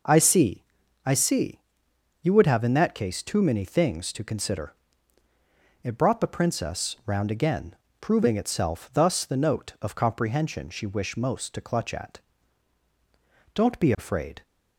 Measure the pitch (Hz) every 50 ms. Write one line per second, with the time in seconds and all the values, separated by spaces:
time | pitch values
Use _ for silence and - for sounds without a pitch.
0 | _ - 147 160 - - - 190 143 92 85 - _ _ _ _ _ _ _ _
1 | _ 131 135 - - - 277 247 - - - _ _ _ _ _ _ _ _ _
2 | _ _ _ _ - 170 196 214 160 151 127 110 117 120 127 147 170 - - -
3 | 107 92 92 - - - - 208 202 156 117 104 95 - - 170 175 127 85 80
4 | 92 - - - - - 110 101 - - 101 82 76 76 _ _ _ _ _ _
5 | _ _ _ _ _ _ _ _ _ _ _ _ _ _ _ _ - 123 113 -
6 | 156 196 233 - 180 - - - 175 170 - - - 76 87 - - - - _
7 | _ - 101 101 104 104 110 107 - 160 131 78 - 82 - _ _ _ _ _
8 | - - 214 226 - - 110 101 - - - - 98 80 82 - - - - 147
9 | 160 185 - - - _ 143 131 147 160 127 - - - - _ - 101 - -
10 | 120 117 107 - 120 110 113 151 160 151 - - 69 85 - - 113 101 98 107
11 | 95 - - 117 120 131 110 - - - - - - - - 117 110 - - -
12 | - - - - _ _ _ _ _ _ _ _ _ _ _ _ _ _ _ _
13 | _ _ _ _ _ _ _ _ _ _ _ - 220 247 240 - 175 139 104 -
14 | - - 101 85 69 - - - _ _ _ _ _ _ _